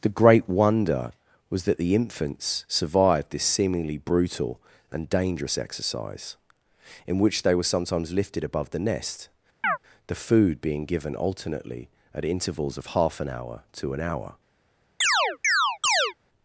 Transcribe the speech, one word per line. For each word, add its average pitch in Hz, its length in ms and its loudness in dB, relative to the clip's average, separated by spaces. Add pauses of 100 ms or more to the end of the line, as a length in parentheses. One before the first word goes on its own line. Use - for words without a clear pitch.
The 107 80 2
great 113 400 8
wonder 92 640 2 (400)
was 92 140 -4
that - 120 2
the 87 160 2
infants - 760 -4
survived 85 640 2
this 73 120 -6
seemingly 85 540 0
brutal 87 640 0 (280)
and 80 200 -8
dangerous 90 480 -2
exercise - 800 -8 (680)
in 90 120 -2
which 101 240 4
they 90 120 4
were 87 100 2
sometimes 87 500 -2
lifted 98 280 -2
above 73 280 -4
the - 100 -6
nest, - 480 -4 (800)
the 104 80 -4
food 101 440 4
being 76 280 -4
given 76 280 -4
alternately 69 760 -6 (260)
at 73 100 -6
intervals 78 540 -4
of - 80 -14
half 82 340 0
an 71 80 -4
hour 60 340 -10 (100)
to 69 200 -6
an 71 80 -6
hour. 69 340 -6 (2000)